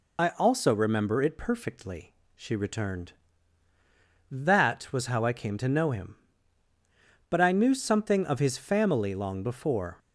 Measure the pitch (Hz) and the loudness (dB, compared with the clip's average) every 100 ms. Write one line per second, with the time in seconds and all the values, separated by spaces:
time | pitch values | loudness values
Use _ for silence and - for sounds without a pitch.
0 | _ - 170 - 196 254 147 107 110 110 | _ -2 -2 2 2 2 2 2 2 2
1 | 104 117 147 - - 233 - - - 85 | 0 0 0 -2 -6 -4 -6 -10 -12 -12
2 | - _ _ _ - 110 101 - 101 92 | -14 _ _ _ -6 -4 -4 -4 -4 -6
3 | 87 _ _ _ _ _ _ _ _ _ | -10 _ _ _ _ _ _ _ _ _
4 | _ _ _ 131 147 196 127 - - 131 | _ _ _ -6 2 4 4 0 -6 -4
5 | 123 120 117 123 110 104 127 147 160 110 | -2 0 0 -2 -6 -4 0 0 0 -2
6 | 87 - _ _ _ _ _ _ _ _ | -8 -18 _ _ _ _ _ _ _ _
7 | _ _ _ 170 180 190 247 262 - 214 | _ _ _ 2 4 4 2 2 2 0
8 | 214 196 185 131 143 127 - 202 208 135 | 2 0 0 0 0 -2 -2 0 2 2
9 | 101 95 98 95 104 123 160 113 87 - | 0 -2 -4 -4 -6 -4 -2 -2 -4 -10
10 | _ | _